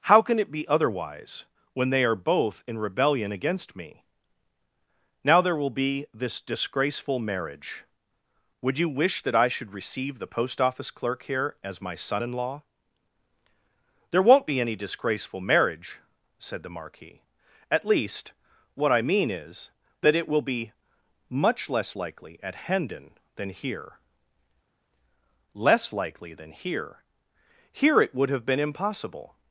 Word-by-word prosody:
How 215 +3 +10
can 230 0 +1
it 205 - -1
be 155 0 -5
otherwise, 145 - -1 0.3
when 130 0 0
they 135 -1 +4
are 115 -2 +3
both 100 +2 0
in 115 -2 -7
rebellion 110 +2 +1
against 175 - -3
me? 90 -3 -15 1.2
Now 165 +5 +8
there 180 -1 +1
will 145 -2 -1
be 135 +2 -2
this 120 +2 -5
disgraceful 135 -1 -1
marriage. 100 -5 -6 0.8
Would 130 +3 0
you 170 0 +2
wish 150 +6 +1
that - - -2
I 115 +2 +7
should 120 -4 -5
receive 130 +7 -4
the - - -9
Post 120 +2 -3
Office 130 0 +1
clerk 120 +1 -5
here 135 +1 -2
as 95 -1 -9
my 90 -2 -6
son 85 - -2
in 120 +1 -4
law?" 125 +4 -5 1.5
"There 180 - +5
won't 255 +7 +9
be 135 -4 0
any 115 -2 -1
disgraceful 100 -1 -4
marriage," 95 - +2 0.4
said - - -9
the - - -11
Marquis. - - -15 0.5
"At - - +2
least, - - 0 0.4
what - - +2
I - - +5
mean - - +2
is, - - -9 0.3
that 150 +1 +7
it 165 0 0
will 150 0 +2
be 115 -5 -4 0.6
much - - +1
less - - -2
likely - - -10
at - - -9
Hendon - - -3 0.2
than 100 -1 -6
here." 95 - -8 1.5
"Less - - +4
likely 85 -1 -6
than 80 0 -17
here! 180 - -7 0.7
Here 300 +2 +5
it - - +1
would 135 +1 +1
have 135 -4 -2
been 130 +2 +2
impossible. 170 +8 -4
130 Hz, 150 wpm, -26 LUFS, 110-150 Hz, 1.5 s, How